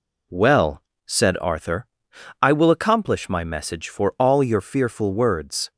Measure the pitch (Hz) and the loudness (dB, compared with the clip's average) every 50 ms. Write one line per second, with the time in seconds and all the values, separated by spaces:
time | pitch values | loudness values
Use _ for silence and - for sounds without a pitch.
0 | _ _ _ _ _ _ 90 90 104 127 147 123 85 76 71 - _ _ _ _ | _ _ _ _ _ _ -2 2 4 4 4 4 2 0 -2 -8 _ _ _ _
1 | _ - - - 120 95 90 - - 87 82 78 - - 85 98 - _ _ _ | _ -6 -2 2 2 2 0 0 -2 -4 -4 -4 -4 -6 -6 -6 -6 _ _ _
2 | _ _ _ - - - - _ - 131 151 147 165 165 165 _ - 214 220 233 | _ _ _ -20 -20 -20 -4 _ 2 2 4 4 4 4 4 _ 2 0 0 0
3 | 196 - 107 - - - 95 85 85 82 80 76 - - 90 82 - - - - | 0 -2 -4 -4 -2 -4 -4 -4 -4 -6 -8 -8 -8 -8 -10 -10 -10 -14 -4 -2
4 | 104 95 - - 131 127 139 143 139 120 113 101 - - - 139 127 117 - - | -2 -2 0 0 2 2 2 2 2 0 0 -2 -2 -2 -2 -2 -2 -2 -2 -4
5 | 110 98 95 104 123 117 92 78 73 69 - - - - _ | -4 -4 -2 0 0 0 0 -2 -6 -8 -8 -8 -8 -8 _